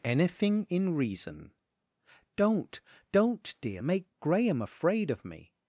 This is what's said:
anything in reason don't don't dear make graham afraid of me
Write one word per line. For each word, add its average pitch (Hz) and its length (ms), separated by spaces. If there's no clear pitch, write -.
anything 180 640
in 180 260
reason 107 580
don't 208 460
don't 220 500
dear 98 200
make 180 280
graham 175 420
afraid 180 480
of 107 160
me 82 280